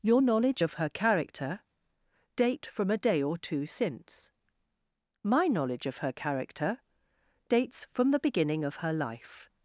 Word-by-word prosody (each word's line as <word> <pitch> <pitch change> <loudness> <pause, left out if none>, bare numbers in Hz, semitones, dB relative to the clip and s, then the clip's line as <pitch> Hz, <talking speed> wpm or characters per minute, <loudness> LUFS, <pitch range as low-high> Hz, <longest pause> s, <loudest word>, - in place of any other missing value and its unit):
Your 235 +5 +6
knowledge 245 -4 +4
of 165 -2 +1
her 160 -2 -1
character 175 -3 0 0.7
date 245 0 +1
from 205 -2 -1
a 220 - +2
day 200 - +3
or 145 +4 -1
two 155 -4 -4
since. 150 - -6 0.9
My 260 - +4
knowledge 135 - -1
of 130 - -6
her 135 -3 -2
character 150 - -3 0.7
dates 245 +1 +1
from 255 +2 +3
the 290 - +4
beginning 155 - +1
of 140 - -5
her 165 -1 -2
life. 140 -7 -6
175 Hz, 150 wpm, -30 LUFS, 150-240 Hz, 0.9 s, Your